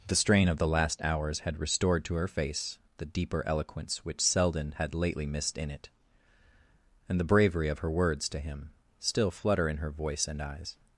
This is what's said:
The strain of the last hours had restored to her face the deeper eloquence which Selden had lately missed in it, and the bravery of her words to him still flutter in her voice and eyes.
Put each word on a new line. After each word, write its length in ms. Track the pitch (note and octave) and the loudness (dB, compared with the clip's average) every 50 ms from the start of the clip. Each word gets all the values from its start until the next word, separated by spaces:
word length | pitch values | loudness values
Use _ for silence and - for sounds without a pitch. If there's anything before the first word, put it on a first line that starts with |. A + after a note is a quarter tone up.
| - | -2
The 80 | - F#2+ | 0 0
strain 320 | - - - G#2+ G2 F#2+ | 2 4 6 6 8 8
of 100 | F2+ E2 | 6 4
the 100 | - F2 | 4 2
last 340 | D#2 D#2+ D#2+ D#2+ E2 - - | 2 4 2 2 2 0 -2
hours 380 | - D#2 D#2+ D#2 D2+ D2+ D#2 - | -2 -2 0 0 -2 -2 -4 -4
had 200 | - E2+ D#2 D#2+ | -4 -6 -4 -4
restored 440 | D#2+ D#2 - - - F2+ F2 E2 - | -4 -4 0 2 2 4 2 2 0
to 100 | - F2+ | -2 -2
her 120 | E2 F2 | -2 -2
face 500 | F#2+ - - D2+ C#2 D2+ - - - - _ _ _ _ | -2 -2 -4 -4 -2 -4 -6 -8 -8 -10 _ _ _ _
the 80 | - D#2+ | -12 -12
deeper 380 | D2+ - F#2 E2+ - - D#2+ B1 | -6 -4 -4 -2 -2 -2 -4 -2
eloquence 560 | - D#2 D#2 D2 - - D#2+ D2+ - - - - | 0 -2 -2 -2 -4 -8 -12 -8 -8 -10 -8 -8
which 160 | E2 D#2 - | -10 -4 0
Selden 520 | - - - F#2+ F2+ F2 D#2+ D#2+ D2 D2 | 0 2 4 4 2 4 2 0 -4 -4
had 240 | C#2+ - D#2+ D2 - | -4 -4 -4 -4 -2
lately 300 | E2 F2 F2 - D2+ D2+ | -2 0 0 0 -2 -4
missed 320 | D2 D2 D2+ D2 - - | -4 -4 -4 -4 -4 -6
in 140 | - D#2 D2 | -6 -8 -8
it, 180 | C#2+ C#2 - - _ _ _ _ _ _ _ _ _ _ - - _ _ _ _ _ _ _ _ _ _ _ | -8 -12 -14 -20 _ _ _ _ _ _ _ _ _ _ -20 -20 _ _ _ _ _ _ _ _ _ _ _
and 120 | - F#2+ F2 | -2 0 0
the 40 | E2+ | 4
bravery 460 | D#2 G2+ G#2 G#2+ G2 D#2+ E2 D#2+ D2+ | 6 6 6 6 6 4 2 0 0
of 100 | D2 - | -2 -2
her 120 | - D#2+ | -2 -2
words 360 | D#2+ E2+ F2+ E2+ D#2 C#2+ - - | 0 2 2 2 2 -2 -4 -6
to 100 | - D2+ | -6 -6
him 320 | D2 D2+ C#2+ C#2+ D2 D#2 - _ _ _ _ _ | -6 -6 -8 -8 -12 -14 -18 _ _ _ _ _
still 320 | - - - B2 A2 F#2 | -8 -4 0 0 0 0
flutter 380 | - - - G#2+ G2+ F2 E2 D#2 | -2 -2 0 2 2 4 2 0
in 80 | D2+ | 0
her 140 | D2 D#2 D2+ | -2 -4 -6
voice 360 | D2 D2+ D#2 D2+ D2 - - | -4 -4 -4 -4 -2 -4 -4
and 140 | D#2 D#2 D2 | -4 -4 -6
eyes. 360 | D2 C#2+ C#2+ - D#2+ - - _ _ _ _ | -6 -8 -8 -10 -12 -14 -16 _ _ _ _